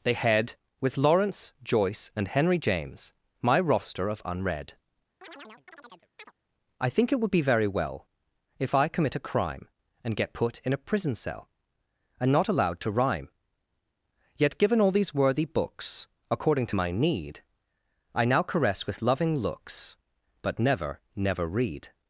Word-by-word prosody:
they 120 - +3
head, 115 -1 +2 0.2
With 130 0 -1
Lawrence, 175 +7 +3
Joyce 105 -3 +1
and 100 -3 -2
Henry 165 - +3
James, 85 - -3 0.3
My - - +5
Roster 90 +3 0
of 105 +1 -5
Unread. 90 -4 -4 2.1
I 130 - +1
think 225 - +2
it 270 - +3
would 220 -3 0
be 175 -4 +4
very 115 -6 +3
well 80 -8 -4 0.5
If 135 +1 -3
I 140 +3 +5
commit 160 -5 0
a - - -6
crime, - - -3 0.4
And 110 -3 -3
get - - -1
put 115 0 -2
in 130 - 0
a 140 0 -3
prison 185 - 0
cell - - -6 0.7
And 130 +2 +3
not 155 +6 +4
allowed 85 -1 +1
to 110 - -2
rhyme; 110 - 0 1.1
Yet 145 -1 +2
given 215 +2 +5
all 195 -2 +6
these 200 -5 +1
worthy 140 +3 +3
books - - -2 0.2
According 135 -6 +1
to 105 - -3
my 90 -3 0
need, 100 - -1 0.7
I - - +2
now - - +4
caress - - 0
with - - -6
loving 150 +6 +2
looks, - - -3 0.5
But - - -3
never, - - 0 0.2
never 95 -3 -1
read. 105 - -3
125 Hz, 150 wpm, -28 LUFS, 100-155 Hz, 2.1 s, all